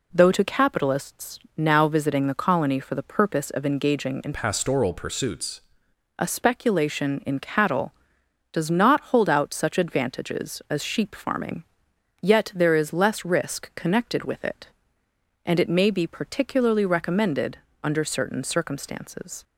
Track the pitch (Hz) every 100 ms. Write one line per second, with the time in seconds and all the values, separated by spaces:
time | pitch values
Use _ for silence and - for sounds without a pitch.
0 | _ 170 180 190 196 - 277 - 135 135
1 | - _ - - - - 156 151 156 156
2 | 147 139 139 135 - 175 143 135 - 139
3 | - - 208 143 - - 143 139 143 143
4 | 131 135 - 147 107 95 - 135 101 82
5 | 76 - 127 85 - - _ _ _ _
6 | _ - 175 - 240 247 240 185 151 -
7 | 143 139 - 135 - - 202 131 151 _
8 | _ _ _ _ _ 170 156 170 214 294
9 | - 240 180 147 143 - 156 - 175 151
10 | 131 - - - - - - 147 - -
11 | 202 - - - - 170 - _ _ _
12 | _ _ 180 220 - 185 170 156 151 165
13 | 202 - 170 170 - - - - 165 214
14 | - 135 - - - - - _ _ _
15 | _ _ _ _ - 170 160 170 202 190
16 | 165 - 147 - 262 269 240 214 196 170
17 | 170 180 214 139 - - _ _ 147 151
18 | 151 - 120 - 135 170 - 143 - -
19 | - - - - _